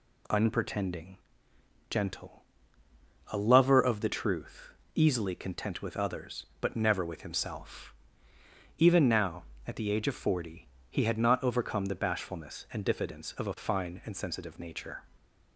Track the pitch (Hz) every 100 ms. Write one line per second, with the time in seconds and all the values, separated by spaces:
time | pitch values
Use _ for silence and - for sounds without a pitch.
0 | _ _ - 107 110 120 107 107 95 87
1 | 87 95 _ _ _ _ _ _ _ 113
2 | 98 - 92 - _ _ _ _ _ -
3 | - _ - 104 104 127 131 131 127 104
4 | 107 - 110 85 - - - - _ -
5 | 156 123 98 90 98 87 104 85 95 110
6 | 101 85 78 - - - 113 113 110 95
7 | 85 80 - 82 90 76 - - - -
8 | - _ - - - - - - 170 170
9 | 131 110 95 85 - - - 117 104 107
10 | 107 - - 90 82 85 - - - -
11 | 113 110 117 127 127 120 - 107 98 95
12 | 95 87 - 87 76 - - 113 101 110
13 | 87 80 - - 107 - - 98 90 90
14 | - 101 92 90 87 - 85 80 - -
15 | - - _ _ _